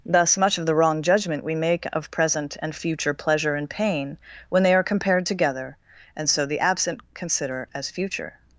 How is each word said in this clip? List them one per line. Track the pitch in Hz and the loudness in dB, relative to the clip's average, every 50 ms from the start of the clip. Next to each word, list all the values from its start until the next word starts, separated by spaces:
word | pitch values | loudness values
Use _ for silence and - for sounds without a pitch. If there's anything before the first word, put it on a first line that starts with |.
| _ | _
Thus | - 175 175 175 165 - | 4 4 4 4 4 4
much | 196 190 196 - | 2 2 2 2
of | 170 165 | 0 0
the | 160 156 | 2 4
wrong | 156 165 160 156 156 147 | 4 4 4 4 2 2
judgment | 175 185 214 202 175 151 143 - | 2 2 2 2 -2 -4 -4 -4
we | 156 160 | -4 -4
make | 160 160 165 175 170 - - - | 0 0 0 0 0 -2 -6 -6
of | 160 156 - | -6 -6 -6
present | - - 160 156 - 156 147 143 - - | 0 0 0 2 0 -2 -4 -6 -8 -8
and | - 156 156 | -8 -8 -8
future | - - 170 160 156 - 151 143 | -4 -4 -4 -4 -2 -2 -4 -4
pleasure | - - 160 156 151 156 151 147 | -2 0 0 2 2 2 -2 -2
and | 147 147 143 | -2 -4 -6
pain, | - - 214 214 180 143 139 139 - - - - - - - _ | -4 -2 -2 0 0 -2 -4 -6 -10 -14 -18 -20 -20 -20 -10 _
when | - 185 | 2 4
they | 190 185 185 | 6 6 6
are | 185 185 | 4 4
compared | - 208 196 - 196 185 180 180 | 2 -2 0 2 2 2 2 2
together, | - 202 180 175 143 131 131 131 131 147 _ _ _ - - - _ _ | -2 0 0 0 0 0 -4 -8 -10 -12 _ _ _ -20 -20 -20 _ _
and | 151 156 147 | -4 0 0
so | - 156 143 | 0 0 0
the | 139 147 - | -2 0 0
absent | - 180 190 180 - 175 165 - _ _ _ | 2 0 2 0 -2 -4 -6 -8 _ _ _
consider | - 180 170 - - 151 131 127 127 123 _ - | -10 -6 -4 -4 -4 -4 -4 -6 -8 -8 _ -10
as | 139 139 - | -10 -10 -8
future. | - - 185 190 - - 80 78 - _ _ _ _ | -6 -6 -4 -4 -4 -8 -8 -10 -12 _ _ _ _